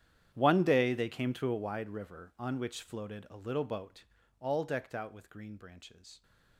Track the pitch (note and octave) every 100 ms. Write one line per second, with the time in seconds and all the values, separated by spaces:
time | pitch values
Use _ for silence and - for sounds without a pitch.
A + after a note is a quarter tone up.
0 | _ _ _ A#2 C#3 F3+ E3+ C3 B2 A#2+
1 | A#2 - B2+ A#2+ C3 A2+ G#2 G#2+ G#2+ G#2
2 | G2 F2 F#2 - B2 C3 A#2+ - - A2+
3 | G#2 G#2 G2+ G#2 G#2 C#3 C3 G#2+ F#2+ -
4 | - _ _ _ B2+ D3 D3+ C3+ - A#2
5 | G#2+ G#2 - G#2+ G#2+ G#2 F#2+ F2+ - -
6 | F#2 - _ _ _